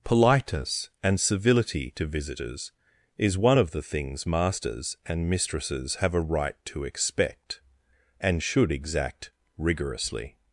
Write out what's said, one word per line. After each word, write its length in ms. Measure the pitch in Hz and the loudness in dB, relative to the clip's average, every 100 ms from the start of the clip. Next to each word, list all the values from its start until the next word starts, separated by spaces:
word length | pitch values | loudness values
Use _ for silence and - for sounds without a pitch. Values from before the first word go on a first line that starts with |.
Politeness 840 | - 117 117 135 - 78 - - - _ | 2 6 6 6 2 -4 -4 -6 -8 _
and 160 | 98 98 | 2 2
civility 720 | - 98 107 120 113 78 62 | 2 2 6 4 4 -4 -6
to 140 | - | -6
visitors 680 | 78 76 69 64 60 64 - _ _ _ _ - | -4 -4 -6 -8 -8 -8 -14 _ _ _ _ 0
is 200 | 104 92 | 0 4
one 220 | 113 135 | 4 6
of 160 | 87 | 4
the 100 | 80 | -2
things 420 | - 78 67 69 | -4 -4 -4 -6
masters 720 | 87 82 98 - 62 57 - - | -2 0 0 -2 -6 -6 -10 -10
and 240 | - 85 85 | -4 -2 0
mistresses 680 | 90 - 78 - 67 65 - | 0 -2 -4 -6 -6 -6 -2
have 180 | 95 | 0
a 60 | 87 | 0
right 340 | 80 78 73 - | 0 -2 -2 -6
to 200 | - 76 | -12 -8
expect, 760 | 69 - - - 85 - _ - _ _ _ _ _ _ | -8 -6 -6 0 -2 -2 _ -16 _ _ _ _ _ _
and 200 | 95 85 | 0 0
should 300 | - 139 98 | 0 2 2
exact 600 | 71 71 80 65 _ - _ _ - | 0 -2 -2 -4 _ -20 _ _ -4
rigorously. 840 | 80 80 71 57 - 58 57 _ _ | -2 -2 -4 -6 -8 -8 -10 _ _